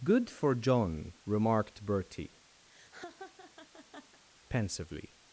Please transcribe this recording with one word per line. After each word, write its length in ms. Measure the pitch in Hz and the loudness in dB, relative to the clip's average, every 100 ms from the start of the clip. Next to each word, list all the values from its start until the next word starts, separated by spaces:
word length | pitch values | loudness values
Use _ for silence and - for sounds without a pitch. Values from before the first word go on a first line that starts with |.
"Good 280 | 131 240 240 | 4 4 2
for 240 | - 147 | -2 0
John," 580 | 123 127 123 98 78 82 - | 2 4 4 2 -2 -8 -12
remarked 600 | - 107 110 110 104 - | -2 2 4 4 0 -6
Bertie, 560 | 104 98 92 - 80 - - - - - - - 349 - 370 - 359 - 320 320 - 294 - - - - - | -2 -2 -2 -10 -12 -14 -20 -20 -20 -20 -20 -16 -16 -16 -20 -18 -20 -20 -20 -20 -20 -20 -20 -20 -20 -20 -4
pensively. 680 | 123 101 - 85 76 - - - | -2 -2 -6 -8 -12 -14 -20 -20